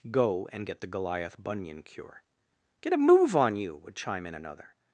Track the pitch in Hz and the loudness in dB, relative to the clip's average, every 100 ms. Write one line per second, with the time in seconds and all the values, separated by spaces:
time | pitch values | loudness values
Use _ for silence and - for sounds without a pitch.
0 | 120 131 117 92 101 104 98 - 95 95 | -2 0 0 0 -6 -8 -10 -10 -8 -6
1 | 92 87 87 - 101 104 87 78 - - | -4 -6 -8 -10 -8 -8 -10 -14 -16 -16
2 | - - _ _ _ _ _ _ 311 349 | -16 -20 _ _ _ _ _ _ -2 2
3 | 285 370 330 165 120 101 95 76 - 104 | 8 8 8 4 2 0 -6 -8 -14 -12
4 | - 95 87 80 80 76 - _ _ | -8 -6 -8 -12 -12 -16 -20 _ _